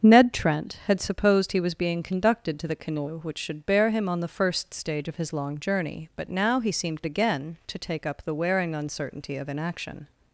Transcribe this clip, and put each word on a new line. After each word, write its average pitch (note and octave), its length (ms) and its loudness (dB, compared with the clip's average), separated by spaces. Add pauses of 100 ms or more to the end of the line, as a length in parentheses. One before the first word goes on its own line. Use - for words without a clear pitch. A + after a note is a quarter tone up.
Ned A#3 300 10
Trent - 540 -4
had G3 120 2
supposed G3 520 2
he F#3+ 80 2
was F3 160 -2
being E3+ 260 -2
conducted F#3 580 0
to E3 80 -6
the D#3 80 -2
canoe D3+ 440 -6
which D#3 180 -8
should D3+ 300 -8
bear G#3 240 4
him G#3+ 180 0
on F3 100 0
the E3+ 80 -2
first - 460 -2
stage D3+ 340 -4
of D#3+ 100 -8
his E3 140 -4
long D3 280 -4
journey, E3+ 560 -4
but D#3+ 120 -8
now G#3+ 320 0
he A3 120 0
seemed D#3+ 340 -4
again D#3+ 520 -2 (100)
to - 100 -12
take D#3 280 -6
up C#3+ 180 -6
the D#3+ 100 -4
wearing E3+ 400 0
uncertainty D3 640 -6
of C#3 140 -6
inaction. D3 580 -8 (260)